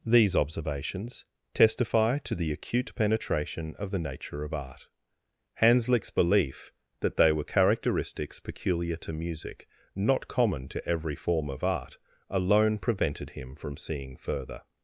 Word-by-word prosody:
These 115 -5 +6
observations 80 - -2 0.3
testify 115 +2 +4
to 145 - -3
the 85 -3 -1
acute 120 - -2
penetration 85 -8 -1
of 100 -1 -5
the 100 - 0
nature 75 -2 -6
of 75 - -6
art. 70 -4 -7 0.7
Hanslick's 120 0 +4
belief 85 -6 +2 0.3
that - - -1
they 80 - +7
were 75 -1 -1
characteristics 100 +3 +1
peculiar 85 -2 -2
to 80 - -7
music, 80 0 -6 0.3
not 110 +7 +1
common 90 - +1
to - - -6
every 80 -3 -1
form 80 -3 -1
of 65 - -7
art, - - -1 0.3
alone 105 +3 +3
prevented 100 - -1
him 65 +2 -10
from 75 -2 -7
seeing 70 -4 -4
further. 70 -2 -5
85 Hz, 140 wpm, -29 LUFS, 75-110 Hz, 0.7 s, they